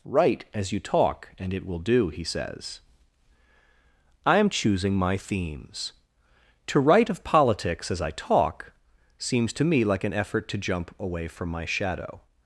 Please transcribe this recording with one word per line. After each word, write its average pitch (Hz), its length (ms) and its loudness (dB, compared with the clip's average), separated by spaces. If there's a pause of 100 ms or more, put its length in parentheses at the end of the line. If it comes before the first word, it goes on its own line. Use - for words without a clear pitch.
"write 143 480 2
as 104 200 -4
you 104 80 -2
talk - 580 0
and 95 160 -6
it 90 120 -6
will 90 140 -6
do," 110 300 2
he 82 140 -8
says. - 560 -8 (1500)
I 160 120 6
am 208 120 4
choosing 98 460 0
my 95 200 2
themes. 87 760 -6 (760)
To - 120 2
write 160 320 6
of 180 120 -8
politics 110 680 2
as 90 100 -2
I 80 80 -2
talk, - 640 0 (460)
seems 117 340 0
to 143 120 0
me 156 180 4
like 98 200 2
an 104 100 -2
effort 104 340 -2
to - 100 -6
jump 92 420 -4
away 85 280 -4
from 85 220 -8
my 82 160 -6
shadow. - 560 -6 (240)